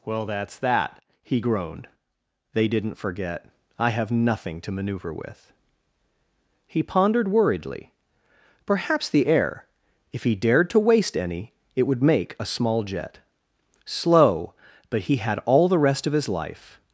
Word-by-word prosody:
"Well, 110 0 -4
that's 100 -1 -6
that!" - - 0 0.2
he 125 - -1
groaned. 105 -9 -4 0.7
"They 110 0 +2
didn't 110 -1 -3
forget. 90 -3 -7 0.3
I 120 +1 +1
have 115 0 -3
nothing 115 -8 -1
to 100 - -9
maneuver 95 -3 -6
with." - - -14 1.2
He 160 - -1
pondered 205 +6 +2
worriedly. 215 +3 0 0.7
Perhaps 300 +9 0
the - - +3
air - - +1 0.4
if - - -9
he 120 -3 +2
dared 120 - +3
to 220 - +6
waste 225 -2 +3
any, 90 +5 -5 0.2
it 130 - +3
would 135 -1 -1
make 155 +1 +3
a - - -5
small 115 -1 -1
jet. 95 -3 -8 0.7
Slow, 170 -2 +4 0.4
but - - -2
he 145 - +1
had 105 -2 -3
all 140 +9 +5
the 185 -1 +3
rest 140 -1 +2
of 155 - -1
his 150 -3 0
life! 85 -7 -7
115 Hz, 150 wpm, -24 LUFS, 100-155 Hz, 1.2 s, to